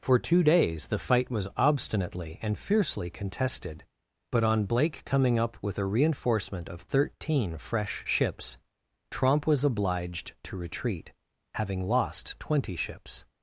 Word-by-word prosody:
For 130 -2 +5
two 175 +8 +3
days 150 - +4
the - - -1
fight 125 0 +2
was 105 -6 -2
obstinately 95 - 0
and 105 -1 -1
fiercely 195 - 0
contested, 95 -4 -1 0.5
but 115 -2 +3
on 110 -1 +3
Blake 125 +9 0
coming 130 -2 +3
up 115 -1 -1
with 100 -1 -4
a 100 - 0
reinforcement 110 - +1
of 85 0 -10
thirteen 135 - 0
fresh 105 +3 -3
ships, 65 0 0 0.5
Tromp 140 +3 +2
was 145 -3 +3
obliged 90 -8 -1
to - - -7
retreat, 85 -3 -4 0.4
having 95 -3 -2
lost 125 +6 0
twenty 135 - -1
ships. - - -5
110 Hz, 140 wpm, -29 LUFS, 90-135 Hz, 0.5 s, For